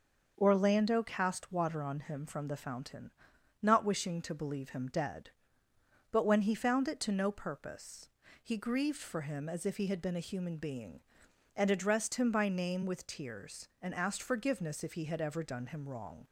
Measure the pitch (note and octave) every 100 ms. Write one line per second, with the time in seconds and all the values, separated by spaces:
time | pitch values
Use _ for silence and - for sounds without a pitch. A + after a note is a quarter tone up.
0 | _ _ _ - G3+ G3 G3+ G#3 G#3+ A#3
1 | A3 - F#3 - - F3+ E3 D#3+ C#3+ C#3+
2 | C#3+ C#3+ D3+ D#3 D3 C#3+ C#3+ B2 - A2+
3 | A#2+ _ - _ _ _ G#3 A3 G3+ G3
4 | F#3 E3+ - D3+ D3 C#3+ C3 C3+ B2+ E3+
5 | C#3+ D#2+ - _ _ _ _ _ _ _
6 | _ A3 G3+ G#3 G3+ A3 B3 C4 C4+ D4
7 | - G3 G3 G#3 F3 C#3+ - D#2 - -
8 | - _ - - - A3 A#3 B3+ D4 -
9 | - E3 C#3+ C#3+ D3+ E3+ G3+ F#3 F#3+ G3
10 | F#3 F3 - F#3+ F3+ D#3 D#3 C3 G2+ -
11 | _ _ - _ _ - G3+ G3 F#3+ A3
12 | - - A#3+ G#3+ G#3 F3+ F3+ F3+ F#3+ F3+
13 | - - C3+ G#2 - - - _ F3+ -
14 | F#3 - - B3 C4+ C4 D#3+ D3+ G3 F3
15 | D#3 E3 D3+ D#3+ D#3 B2 B2 D#3 C#3 B2
16 | F#2+ D#2+ -